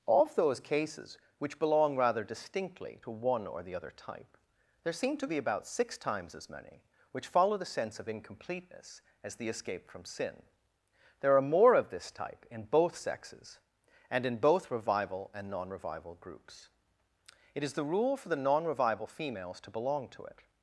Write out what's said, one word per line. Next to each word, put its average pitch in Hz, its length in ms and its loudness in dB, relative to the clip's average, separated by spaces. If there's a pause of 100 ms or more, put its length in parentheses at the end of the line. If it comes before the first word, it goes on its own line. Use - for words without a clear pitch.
Of 302 280 6
those 147 240 2
cases - 580 -4 (200)
which 143 220 -6
belong 151 360 4
rather 120 280 4
distinctly - 760 -8
to 123 100 -10
one 113 360 0
or 78 160 -6
the 90 120 -8
other 80 180 -8
type, - 440 -14 (460)
there 165 100 -2
seem 262 240 -2
to - 100 -6
be 165 100 -2
about 113 300 -2
six - 300 -2
times 101 380 -4
as - 140 -14
many - 340 -16 (280)
which 131 160 -8
follow 196 300 4
the 180 80 -6
sense 110 340 -4
of 107 80 -10
incompleteness - 920 -12 (220)
as 104 120 -10
the 113 140 -6
escape 104 400 -8
from 90 160 -16
sin. - 380 -8 (760)
There 139 160 6
are 139 180 4
more 226 200 8
of 135 160 4
this - 200 -10
type - 400 -12
in 110 140 -10
both 160 320 4
sexes, - 640 -10 (520)
and 123 140 0
in 120 120 -2
both 151 340 4
revival 101 640 0
and 98 160 -10
non 92 180 -4
revival 85 520 -10
groups. - 480 -18 (840)
It 143 80 -2
is 143 100 -4
the 156 120 -2
rule 226 320 2
for - 120 -16
the 160 80 0
non 139 280 2
revival 117 420 2
females 98 540 -8
to 107 100 -16
belong 120 400 -4
to - 140 -16
it. - 180 -18 (200)